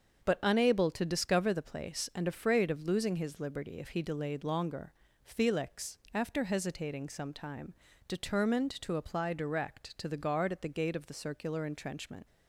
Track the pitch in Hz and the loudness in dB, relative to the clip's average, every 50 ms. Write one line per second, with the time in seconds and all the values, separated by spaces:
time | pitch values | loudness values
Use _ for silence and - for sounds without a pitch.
0 | _ _ _ _ - - 180 - - 202 208 226 240 247 233 196 180 160 - - | _ _ _ _ 2 2 2 4 4 4 6 8 6 6 6 6 4 4 4 0
1 | 180 165 175 170 - - 185 180 185 220 190 165 - - - - - - 156 - | 0 0 0 -2 2 4 4 4 4 4 0 0 -4 -6 -8 -8 -8 -6 -6 -6
2 | - - _ 185 175 175 165 - - 220 233 233 196 156 160 151 156 165 185 220 | -6 -4 _ -2 -2 -2 -2 0 2 4 6 6 4 2 0 -2 0 2 2 2
3 | 220 214 185 160 160 147 147 - 147 143 143 143 143 - 85 - 143 - - 175 | 2 0 0 0 -2 -4 -4 -6 -6 -4 -4 -6 -6 -6 -8 -10 -10 -4 -4 -2
4 | 160 170 156 147 147 143 147 139 151 151 156 165 175 165 151 135 - - _ _ | -2 -2 -2 -2 -2 -2 -2 -2 -2 0 0 0 0 -2 -4 -6 -10 -12 _ _
5 | _ _ _ _ _ - - - 226 233 208 156 135 - _ - - - - _ | _ _ _ _ _ -8 2 4 4 4 4 2 0 -2 _ -10 -10 -10 -10 _
6 | _ - - 208 233 - - 294 240 180 202 196 180 185 165 - 160 147 143 139 | _ -4 -2 -2 -2 0 0 -2 0 2 0 0 0 -2 -4 -2 -6 -4 -4 -6
7 | 139 143 - - 143 143 143 - - 147 143 127 147 - - _ _ - - _ | -8 -8 -6 -6 -6 -6 -6 -8 -8 -8 -8 -8 -8 -10 -12 _ _ -20 -20 _
8 | _ - 185 180 - - 208 202 208 220 233 247 269 277 - - - - 170 156 | _ -8 -6 -6 -2 0 2 2 4 4 4 2 2 0 -4 -6 -4 -2 -2 -2
9 | 151 - - 170 170 170 170 156 156 147 151 160 143 147 - - - - - - | -2 -2 -2 -2 0 0 -2 -2 -2 -2 0 -2 -2 -4 -8 -16 -18 -16 -12 -8
10 | - 156 156 147 147 151 147 156 175 190 185 - - 156 143 165 160 165 165 165 | -4 -4 -4 -2 0 0 2 2 2 0 0 -2 -4 -4 0 0 0 0 0 -2
11 | 143 - 151 - - 151 147 _ - 160 156 160 156 151 151 - - 143 143 147 | -6 -8 -12 -8 -6 -6 -6 _ -4 -2 -2 0 -2 -2 -4 -4 -6 -8 -6 -6
12 | - - - 92 - _ _ _ _ | -10 -12 -12 -16 -16 _ _ _ _